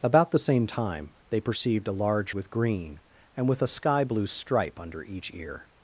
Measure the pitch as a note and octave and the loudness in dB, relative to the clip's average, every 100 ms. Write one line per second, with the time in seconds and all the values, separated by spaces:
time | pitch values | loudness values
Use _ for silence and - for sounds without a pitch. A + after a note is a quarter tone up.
0 | B2 D3+ E3+ D#3+ - B2+ A2 - G#2+ D#2+ | 6 6 6 2 4 2 2 -2 -2 -4
1 | D2 - _ A2 A#2+ G#2+ B2 G#2+ G#2 G2 | -8 -16 _ -2 0 0 2 0 -2 -2
2 | G#2 G#2+ G#2 G2 F#2+ A2+ A#2 G2+ D#2+ D2 | 0 0 -2 -6 -4 -2 0 0 -6 -14
3 | _ - - - B2+ C3 C3 - D#3 C#3+ | _ -20 -14 -2 0 2 0 0 2 2
4 | C3 A2 G2+ - - B2 E2 - E2 E2 | 2 0 0 -2 2 0 0 -6 -12 -12
5 | - F#2+ - F2+ D#2 C2+ - _ | -10 -10 -10 -12 -12 -14 -16 _